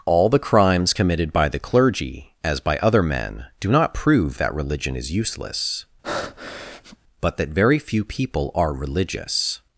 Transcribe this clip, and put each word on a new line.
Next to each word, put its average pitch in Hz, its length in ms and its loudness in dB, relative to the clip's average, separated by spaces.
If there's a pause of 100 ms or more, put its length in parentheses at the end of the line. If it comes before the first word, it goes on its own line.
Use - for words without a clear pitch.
All 85 240 4
the 139 100 4
crimes 92 560 4
committed 85 400 0
by 76 160 4
the 71 100 -4
clergy, 104 720 0 (100)
as 76 200 -2
by 76 160 0
other 107 260 4
men, 58 440 -4 (120)
do 95 100 -4
not 147 240 2
prove 98 440 2
that - 180 -2
religion 71 400 -4
is 64 160 -6
useless, - 760 -6 (1400)
but 85 160 -2
that 76 140 -2
very 107 280 4
few 107 260 -2
people 80 500 -4
are 82 180 2
religious. 71 880 -4 (180)